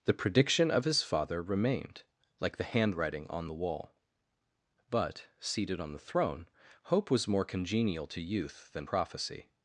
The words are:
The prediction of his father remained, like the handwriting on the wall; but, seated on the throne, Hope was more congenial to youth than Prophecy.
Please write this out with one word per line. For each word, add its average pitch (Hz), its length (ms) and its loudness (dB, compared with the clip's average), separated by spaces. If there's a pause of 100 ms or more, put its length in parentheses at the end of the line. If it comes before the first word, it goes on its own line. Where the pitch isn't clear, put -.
The - 100 4
prediction 135 560 4
of 127 140 4
his 151 180 0
father 85 400 0
remained, 101 580 0 (380)
like - 180 -2
the 90 60 -2
handwriting 82 680 0
on 82 200 -4
the 80 120 -8
wall; 85 320 -4 (960)
but, 95 380 -2 (120)
seated 92 400 -4
on 80 140 -6
the 73 140 -12
throne, 95 420 -2 (360)
Hope 196 260 2
was 123 180 2
more 101 160 4
congenial 92 640 0
to - 160 -8
youth 85 500 -4
than 73 140 -6
Prophecy. - 640 -4 (160)